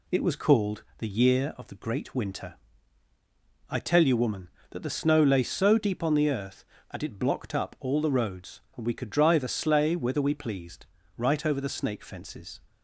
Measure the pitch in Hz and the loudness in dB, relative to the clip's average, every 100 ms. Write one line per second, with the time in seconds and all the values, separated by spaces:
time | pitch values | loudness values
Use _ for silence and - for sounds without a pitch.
0 | _ 180 185 - - 127 104 107 - - | _ -2 0 -2 4 4 4 -6 -12 -8
1 | 110 101 123 127 139 - 117 104 - 120 | -6 2 4 4 -2 -8 -14 -10 -4 -4
2 | - 131 101 95 90 - _ _ _ _ | -4 -4 -4 -6 -12 -14 _ _ _ _
3 | _ _ _ _ _ _ - 131 - 175 | _ _ _ _ _ _ -6 -6 2 4
4 | 147 117 117 101 90 _ _ - 156 - | 4 4 0 -2 -10 _ _ -8 -8 -2
5 | 160 156 147 135 120 - 196 220 202 - | 2 4 6 4 0 0 4 4 2 -2
6 | 165 147 151 120 98 - _ _ _ 123 | 0 2 2 -2 -6 -14 _ _ _ -8
7 | 139 98 123 170 - 143 98 - 127 147 | -8 -2 -2 -2 -4 -4 -4 -6 -2 0
8 | 151 131 110 92 - - _ - 117 113 | 2 2 0 -4 -14 -20 _ -6 -4 -4
9 | 110 143 156 165 123 - 156 151 151 170 | -2 2 4 4 0 -2 2 2 2 0
10 | 123 139 143 147 120 98 85 - - _ | 0 0 0 -2 -4 -6 -10 -16 -20 _
11 | _ - 120 147 156 139 135 - 113 104 | _ -4 0 0 0 0 -2 -4 -4 -4
12 | - 95 - 90 90 - - _ | -10 -12 -12 -14 -16 -18 -20 _